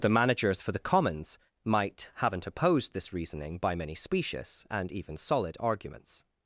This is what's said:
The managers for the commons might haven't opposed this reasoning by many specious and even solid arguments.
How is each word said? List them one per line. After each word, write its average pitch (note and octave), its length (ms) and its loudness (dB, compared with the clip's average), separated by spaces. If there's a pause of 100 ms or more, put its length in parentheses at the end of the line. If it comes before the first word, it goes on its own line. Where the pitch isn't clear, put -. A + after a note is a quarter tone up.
The G#2+ 80 4
managers A2+ 540 4
for - 80 -2
the G2 80 -2
commons F#2+ 580 0 (260)
might G#2+ 520 0
haven't G2 320 0
opposed D#3 460 2
this - 200 -6
reasoning D#2+ 460 -4
by F#2 160 2
many D#2+ 180 -4
specious - 720 -4
and F#2+ 240 -4
even F2 240 -8
solid G#2 440 -2
arguments. - 680 -4 (200)